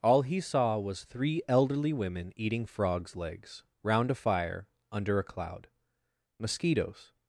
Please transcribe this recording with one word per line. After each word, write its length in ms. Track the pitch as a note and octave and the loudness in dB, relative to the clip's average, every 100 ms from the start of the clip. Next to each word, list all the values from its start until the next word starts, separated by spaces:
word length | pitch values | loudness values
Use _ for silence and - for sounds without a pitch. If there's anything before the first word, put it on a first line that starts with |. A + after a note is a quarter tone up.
All 200 | A2 C3+ | 6 4
he 180 | C3 F#3 | 4 -4
saw 380 | - C#3 A#2+ A2 | 0 0 2 0
was 240 | G2+ F#2+ | -4 -6
three 400 | - A#2+ C#3+ D#3+ - | -12 -4 -2 -2 4
elderly 460 | B2+ C3+ C#3+ D3+ | 4 4 2 -2
women 400 | D3 F#2+ F2+ F2 | -2 -2 -4 -8
eating 300 | - G#2+ A2+ | -4 -2 -2
frogs' 520 | A2 - F#2+ F2 F2 F2+ | -4 0 0 0 -4 -8
legs 480 | E2 - - - _ _ | -8 -8 -16 -20 _ _
round 280 | G#2 A2 B2+ | 0 2 2
a 40 | |
fire 520 | C3 A2+ F#2 E2+ F2+ G2 _ _ | 0 2 2 0 -6 -12 _ _
under 280 | G#2 G2+ G2+ | -4 0 0
a 60 | |
cloud 440 | F#2+ - E2+ F2 - _ _ _ _ _ _ _ | 0 -8 -8 -10 -16 _ _ _ _ _ _ _
mosquitoes. 760 | A2 - F3 C3 F2 - - _ | -6 -2 2 2 0 -8 -20 _